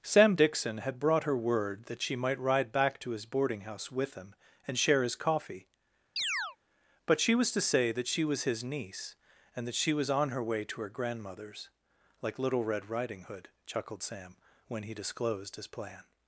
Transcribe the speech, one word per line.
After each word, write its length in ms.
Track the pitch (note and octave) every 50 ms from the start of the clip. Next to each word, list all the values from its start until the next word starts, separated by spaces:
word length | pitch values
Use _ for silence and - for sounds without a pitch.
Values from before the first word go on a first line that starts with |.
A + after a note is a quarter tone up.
| -
Sam 300 | - - G3+ G#3+ G#3+ F#3+
Dixon 460 | - D3+ D3+ D3+ - - A#2+ A2 A2
had 200 | - C3+ B2+ B2
brought 260 | C#3 D#3 D#3+ D#3+ D3
her 120 | D#3 C#3
word 480 | B2 A2+ A#2 A#2+ A2 G#2 G2+ G2 G2+ A2
that 160 | - A#2 -
she 140 | - - C3+
might 240 | B2 B2 B2+ C3+ -
ride 320 | B2+ C3 C3 C3+ C3 A2
back 280 | - - C3+ C#3 - -
to 120 | - B2
his 160 | A#2 G#2 G#2+
boarding 340 | - - C3+ C#3 C3 A#2 G#2
house 300 | F#2+ A2 G#2+ G2 - -
with 240 | C3 B2+ C#3 C#3 -
him, 180 | - F#2 G2+ G2+ _ - - - _ _
and 100 | - B2+
share 260 | B2 - - C#3+ C3+ B2
his 120 | A#2+ -
coffee, 520 | - - D#3+ D#3+ D3+ - - F#2 F#2 - _ _ _ _ _ _ _ _ _ _ - - - C6+ B5 G#5 F5 C#5 _ _ _ _ _ _ _ _ _ _
but 140 | - D#3+ D#3
she 140 | - - A3+
was 160 | A#3+ B3 -
to 80 | - G#3
say 320 | - - - C3+ B2 A#2
that 140 | A2 B2 B2
she 180 | - - E3+ D#3+
was 200 | D3+ D3 C3 -
his 180 | C#3 A#2 A2+
niece, 540 | A#2+ B2+ D3 D3 G#2+ F#2 - - - - - _ _ _ _ _ _ _ _
and 100 | B2+ A#2
that 80 | B2 -
she 180 | - - D#3+
was 180 | D3+ D3+ C#3 C3
on 200 | C3+ C#3 D3 C#3
her 120 | C#3+ C3+
way 220 | A#2 A2+ A2+ G#2+ G#2+
to 160 | - - -
her 80 | A2 G2+
grandmother's, 800 | A2 - B2 A#2+ A#2+ A2+ G#2 F#2+ F#2 F2+ G#2+ G#2 G#2 - - - _ _ _ _ _ _ _ _ _ _
"like 180 | - A2+ - -
little 240 | C3 C3 B2+ B2
red 260 | A2+ A2 G#2+ G#2 F#2+ G2+
riding 340 | A2+ A#2 B2+ A2+ G#2 F#2+
hood," 260 | F2 - G#2+ F#2 F2 - _ _ _
chuckled 380 | - - A2+ - - A2 F#2+ -
Sam, 340 | - A#2 G2 F#2 F#2 F2+ _ _ _ _ _ _
when 160 | _ A#2+ G#2+
he 120 | G#2 A2 A2
disclosed 600 | A2 G2 - - - A#2+ A#2 A2 F#2+ G2 G#2 -
his 140 | - G#2 -
plan. 340 | - A#2+ G#2 G2 F#2+ F#2+ - _ _ _ _